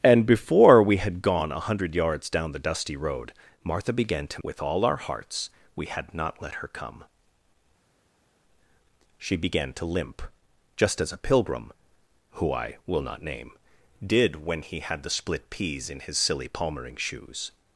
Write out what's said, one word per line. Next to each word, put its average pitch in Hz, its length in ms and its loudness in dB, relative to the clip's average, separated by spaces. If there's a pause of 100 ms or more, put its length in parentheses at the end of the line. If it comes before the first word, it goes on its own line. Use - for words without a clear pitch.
And 117 220 8
before 127 560 10
we 101 160 6
had 90 240 -2
gone 80 300 2
a 71 80 -6
hundred 98 340 -2
yards 82 360 0
down 80 240 -2
the 71 60 -8
dusty 78 380 -4
road 67 360 -6 (300)
Martha 85 300 -2
began 107 360 -2
to - 140 -10
with - 180 -8
all 78 220 0
our 139 140 2
hearts - 520 -8 (240)
we 76 120 -6
had - 280 -10
not 80 260 -6
let - 160 -10
her - 120 -10
come. - 340 -12 (2250)
She - 200 -4
began 78 360 -2
to - 120 -8
limp, 82 360 -4 (540)
just - 240 2
as 87 140 -2
a - 100 -14
pilgrim, 67 460 0 (600)
who 78 200 -2
I 58 240 -6 (100)
will 85 140 0
not 67 240 -8
name, 62 280 -10 (540)
did 92 380 2
when 80 180 -2
he 80 180 -10
had 76 240 -8
the - 60 -8
split - 400 -4
peas 71 380 -6
in 69 120 -12
his - 180 -8
silly 67 320 -2
palmering 71 480 -6
shoes. - 540 -10 (240)